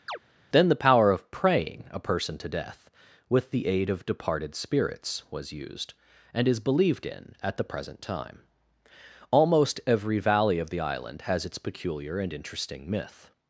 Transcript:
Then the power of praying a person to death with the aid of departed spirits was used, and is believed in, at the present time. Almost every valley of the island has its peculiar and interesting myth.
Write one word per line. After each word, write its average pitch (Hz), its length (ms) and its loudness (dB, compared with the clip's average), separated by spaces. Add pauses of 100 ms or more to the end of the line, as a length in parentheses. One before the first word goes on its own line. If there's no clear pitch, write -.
(520)
Then 175 160 8
the 160 80 4
power 123 340 8
of 92 220 0
praying 151 580 0
a 87 100 -8
person 85 380 -2
to - 100 -10
death 69 420 -8 (400)
with 127 200 2
the 131 160 -2
aid 95 220 2
of 95 160 -4
departed 78 500 -4
spirits - 760 -4
was - 240 -10
used, - 400 -12 (400)
and 120 120 0
is 123 140 2
believed 139 460 0
in, - 360 -12
at 98 140 -4
the - 80 -4
present - 380 -10
time. 76 400 -8 (880)
Almost 156 560 4
every 107 320 2
valley 104 400 2
of 80 120 -4
the 87 100 -4
island 67 420 -6
has 90 220 -2
its - 120 -10
peculiar 80 640 -6
and 95 140 -4
interesting 73 580 -10
myth. - 400 -6 (200)